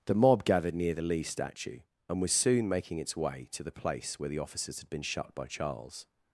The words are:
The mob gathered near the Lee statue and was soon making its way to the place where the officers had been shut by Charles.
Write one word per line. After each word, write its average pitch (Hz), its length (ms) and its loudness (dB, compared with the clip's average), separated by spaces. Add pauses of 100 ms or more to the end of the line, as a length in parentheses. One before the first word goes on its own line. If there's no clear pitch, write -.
The 98 100 2
mob 117 300 8
gathered 87 280 4
near 85 220 0
the 80 80 -2
Lee 82 220 0
statue - 560 -6 (280)
and 92 140 0
was 87 100 2
soon 120 360 4
making 90 300 -2
its - 180 -6
way 67 360 -4
to - 100 -10
the 73 100 -6
place - 460 -6
where 71 120 -4
the 73 80 -4
officers - 420 -6
had - 100 -18
been 76 120 -6
shut - 320 -6
by 65 120 -6
Charles. 64 600 -8 (280)